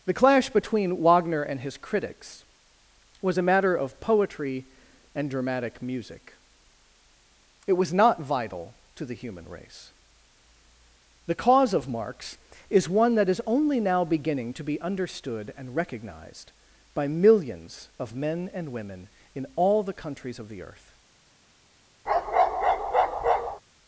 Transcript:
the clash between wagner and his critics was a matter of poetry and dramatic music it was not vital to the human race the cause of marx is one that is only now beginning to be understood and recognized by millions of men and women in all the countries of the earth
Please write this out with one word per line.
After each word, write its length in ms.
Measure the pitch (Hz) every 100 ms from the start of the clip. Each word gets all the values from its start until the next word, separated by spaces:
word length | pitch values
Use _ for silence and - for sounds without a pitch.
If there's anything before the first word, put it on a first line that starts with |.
the 80 | -
clash 340 | 180 262 269 -
between 480 | 208 - 220 185 180
wagner 460 | 160 175 170 160
and 180 | 143 139
his 160 | 135 -
critics 680 | - 208 98 - - - - _ _ _ _ _ _ _
was 160 | 185 180
a 100 | 180
matter 280 | 190 190
of 240 | 165 135 -
poetry 680 | - 220 202 - 143 131 131 - - - _
and 160 | 147 143
dramatic 520 | 131 127 127 117 -
music 560 | 127 127 107 - - - _ _ _ _ _ _ _ _ _ _ _ _ -
it 60 |
was 200 | 180 180
not 300 | 180 226 190
vital 520 | 139 135 110 90 90 - _
to 100 | -
the 80 | 131
human 340 | 117 123 90 82
race 460 | 87 - - - _ _ _ _ _ _ _ _ _ _ _ _ _ -
the 80 |
cause 400 | 170 233 262 262
of 120 | 180 131
marx 520 | 113 107 - - - - - -
is 220 | 196 160
one 240 | 196 233
that 160 | 226 190
is 120 | 180
only 340 | - 247 302 262
now 240 | 202 180
beginning 500 | 165 165 143 143 117
to 100 | 127
be 180 | 147 147
understood 720 | 175 190 185 - 135 113 107
and 200 | - 127
recognized 760 | 131 175 117 104 80 87 - - _ _ _ _
by 120 | - 143
millions 840 | 160 202 220 139 87 82 - - -
of 160 | 120
men 340 | 120 151 170 180
and 160 | 185 156
women 380 | 120 101 92 - _ -
in 100 | - 131
all 280 | - 185 214
the 100 | 196
countries 460 | - 160 139 131 120
of 100 | 107
the 140 | 101
earth 320 | 82 - - _ _ _ _ _ _ _ _ _ _ _ - - - - - - - - - - - - - - - - _ _